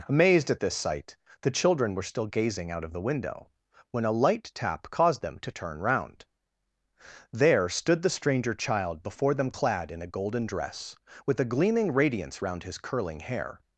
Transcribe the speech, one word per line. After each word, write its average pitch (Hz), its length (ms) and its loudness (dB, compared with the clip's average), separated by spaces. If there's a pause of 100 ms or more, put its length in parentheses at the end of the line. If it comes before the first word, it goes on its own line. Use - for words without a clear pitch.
Amazed 165 400 6
at 127 120 0
this 95 140 0
sight, 76 400 -6 (260)
the 135 100 2
children 135 420 2
were 95 80 -2
still 110 240 -4
gazing 104 460 -2
out 82 120 -6
of 80 80 -8
the 87 140 -6
window, 120 460 -4 (400)
when 117 120 -2
a 110 80 2
light 147 440 2
tap 85 340 -6
caused 165 320 2
them 82 160 -8
to - 140 -10
turn 80 280 -8
round. 104 460 -2 (1040)
There 117 380 4
stood 165 320 0
the 180 80 2
stranger 127 460 0
child 92 480 -4
before 139 320 0
them 131 160 -2
clad 95 420 -2
in 82 100 -8
a 87 60 -8
golden 104 400 -4
dress, - 480 -6 (320)
with 143 140 2
a 131 40 4
gleaming 180 480 2
radiance 120 480 0
round 90 220 -4
his 90 160 -10
curling 87 400 -4
hair. 110 400 -6 (180)